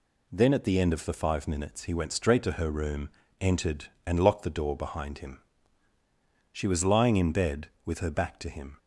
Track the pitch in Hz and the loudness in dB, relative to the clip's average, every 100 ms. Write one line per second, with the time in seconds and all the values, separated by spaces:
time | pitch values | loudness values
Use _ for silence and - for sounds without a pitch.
0 | _ _ _ 90 127 139 - 92 90 80 | _ _ _ 4 4 4 2 2 4 2
1 | - - 80 78 - 73 76 - - 85 | -4 -2 -2 -2 -4 -6 -8 -10 -6 -4
2 | 76 - - 123 117 87 80 76 76 73 | -4 -2 2 2 2 -2 -4 -2 -4 -4
3 | 73 _ _ _ 95 90 85 73 - _ | -8 _ _ _ 0 2 0 -6 -12 _
4 | - 85 95 - 85 76 73 71 78 82 | -4 4 4 4 -6 -4 -4 -4 -8 -8
5 | 71 73 69 67 _ _ _ _ _ _ | -10 -10 -14 -16 _ _ _ _ _ _
6 | _ _ _ _ _ - 104 87 95 107 | _ _ _ _ _ -6 0 2 4 4
7 | 123 101 82 82 87 73 76 _ - 82 | 6 4 4 2 0 -2 -12 _ -8 -4
8 | 85 76 - - - 80 69 73 | -2 -2 -4 -6 -12 -12 -14 -16